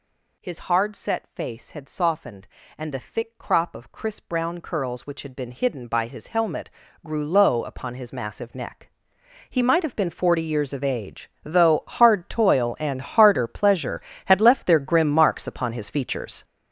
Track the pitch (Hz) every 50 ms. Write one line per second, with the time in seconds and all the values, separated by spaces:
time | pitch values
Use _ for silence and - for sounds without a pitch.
0 | _ _ _ _ _ _ _ _ _ 180 170 151 - - 175 185 202 214 208 -
1 | - 220 185 - _ _ _ - 165 131 113 117 - - - 156 139 - - -
2 | 180 170 160 - - 123 104 95 98 _ _ - - - - - 156 156 131 127
3 | - - - 226 220 _ _ _ - - 202 165 170 170 - 120 - - - -
4 | - 220 - - _ _ 175 165 165 170 175 175 - - - 151 135 127 123 120
5 | - - 135 - - 131 127 - 127 117 123 - 247 247 175 135 120 117 120 117
6 | 113 117 139 110 - - - 220 226 202 147 117 95 - _ - - - _ _
7 | - 156 156 151 147 147 175 202 202 156 123 120 - - - - - 123 123 127
8 | 131 117 - 127 110 107 - - 120 113 - 127 120 - - _ - _ _ _
9 | _ _ _ _ _ _ - - - _ - 254 240 247 269 359 370 269 - -
10 | 196 170 - - 185 175 170 165 165 160 151 151 147 131 143 127 139 139 131 117
11 | 104 85 - - - _ _ _ _ 147 160 180 175 165 156 - - - - -
12 | 240 233 214 185 - _ - - 220 190 151 131 120 120 117 - 156 147 135 131
13 | 131 - - - 214 208 185 139 120 - _ - - 202 196 165 143 117 85 85
14 | - - - - _ - 190 185 214 226 269 - - - 170 151 139 - 170 165
15 | 160 147 143 156 160 123 - - - 113 - - 131 117 113 117 104 - - 147
16 | 123 - - - 60 - - - - _ _ _ _ _